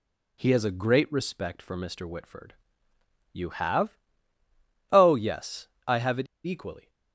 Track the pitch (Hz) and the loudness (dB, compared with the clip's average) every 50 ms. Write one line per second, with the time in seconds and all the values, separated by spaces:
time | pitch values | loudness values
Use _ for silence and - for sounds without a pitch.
0 | _ _ _ _ _ _ _ _ - 127 127 120 107 104 92 90 98 110 120 139 | _ _ _ _ _ _ _ _ 0 2 2 2 2 -2 -4 -2 2 4 4 4
1 | - - 147 135 - - - - 98 87 87 - - - 95 90 90 85 - - | 4 2 -4 -4 -4 -4 -6 -6 -8 -8 -8 -12 -14 -12 -8 -8 -8 -10 -10 -10
2 | 92 85 85 85 - - - - - 95 - _ _ _ _ _ _ _ _ _ | -10 -10 -10 -12 -12 -14 -20 -20 -20 -20 -20 _ _ _ _ _ _ _ _ _
3 | _ _ _ _ _ _ _ 90 87 80 - - 85 85 101 147 208 220 _ _ | _ _ _ _ _ _ _ -8 -8 -8 -4 -4 -4 0 0 0 0 -2 _ _
4 | _ _ _ _ _ _ _ _ _ _ _ _ _ _ _ _ _ _ - 196 | _ _ _ _ _ _ _ _ _ _ _ _ _ _ _ _ _ _ 6 8
5 | 185 175 151 117 104 107 80 - - - - - - _ _ _ _ - 123 117 | 8 8 6 2 0 -4 -4 -6 -10 -14 -14 -14 -16 _ _ _ _ -2 0 0
6 | 123 131 123 127 127 - _ _ - 175 185 - - 95 82 - _ _ _ _ | 0 -2 -2 -4 -6 -10 _ _ -10 -10 -10 -8 -10 -14 -14 -14 _ _ _ _
7 | _ _ | _ _